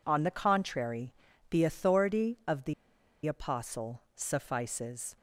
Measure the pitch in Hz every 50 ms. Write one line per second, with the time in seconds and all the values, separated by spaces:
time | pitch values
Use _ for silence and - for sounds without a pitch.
0 | _ - 151 147 151 180 - - - 208 196 196 185 - - 139 120 117 117 117
1 | 123 127 _ - _ _ _ _ _ - - 165 160 156 - - - 190 185 190
2 | 196 202 208 214 220 226 240 _ _ - 156 139 131 - 147 _ _ _ _ _
3 | _ _ _ _ - 151 147 _ - - 135 120 117 - - 123 113 113 127 -
4 | _ _ _ - - - - 139 - - 135 120 120 117 - - 117 117 123 117
5 | - - - _